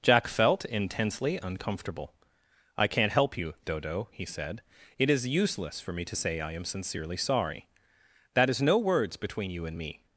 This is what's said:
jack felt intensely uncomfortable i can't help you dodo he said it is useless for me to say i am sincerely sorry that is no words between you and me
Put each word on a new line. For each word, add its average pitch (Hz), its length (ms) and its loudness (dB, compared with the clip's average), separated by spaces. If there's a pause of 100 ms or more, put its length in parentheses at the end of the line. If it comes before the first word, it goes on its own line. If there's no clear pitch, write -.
jack 120 260 8
felt 127 380 4
intensely 110 760 -2
uncomfortable 92 680 -6 (640)
i 104 120 4
can't 107 240 2
help 139 260 2
you 82 160 -4 (120)
dodo 80 460 -4
he - 140 -8
said 76 360 -8 (360)
it 135 120 4
is 127 180 2
useless 135 520 -2
for - 140 -8
me 85 120 -4
to - 120 -8
say 82 240 -2
i 78 140 -4
am 85 100 -8
sincerely 87 540 -6
sorry 90 500 -2 (640)
that 131 160 6
is 123 120 0
no 160 160 6
words 180 400 0
between - 320 -4
you 85 160 -6
and 80 120 -6
me 82 260 -8 (140)